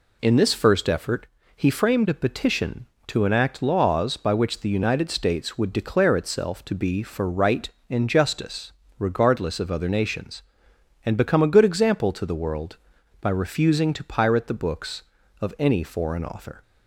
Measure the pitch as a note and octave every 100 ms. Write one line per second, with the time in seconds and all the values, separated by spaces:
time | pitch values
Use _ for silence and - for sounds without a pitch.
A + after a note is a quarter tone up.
0 | _ _ A2+ A#2+ G#3 - A2+ G2 - E2
1 | - A#2 - _ _ _ C#3+ - A3 B3+
2 | G3+ D#3+ - - C4 - E2 - A#2+ _
3 | - A#2 G2+ A2+ C3 - B2+ F3+ A#2 D#2+
4 | A2 - G#2+ G#2+ A#2 - G#2+ G2 G#2 C3
5 | E3 - F#2+ E2+ - - G#2 G#2 - F#3
6 | F#3+ F#2 - - F2+ F#2 - F#2+ F#2+ F#2
7 | A2+ - F#2+ F2+ G2 A#2 - _ _ B2
8 | A#2+ D#3 C#3+ - - - - _ _ _
9 | F#2+ F#2 C3 B2+ E2+ - G2 E2+ F2+ G#2
10 | G#2+ - - - _ _ _ _ _ _
11 | - A2 A#2+ D#3 D#3 G3 G#3+ E3+ A3 G#3
12 | G2+ - F2 E2 E2 D#2 E2 - _ _
13 | _ _ G#2 F#2+ F2+ - D#3+ D3+ D#3+ D3
14 | - - A2+ A#2 - A2+ E2+ D2+ - -
15 | _ _ _ _ G2+ - C#3+ G2+ D#2 -
16 | D#2+ E2+ D#2+ - - - _ _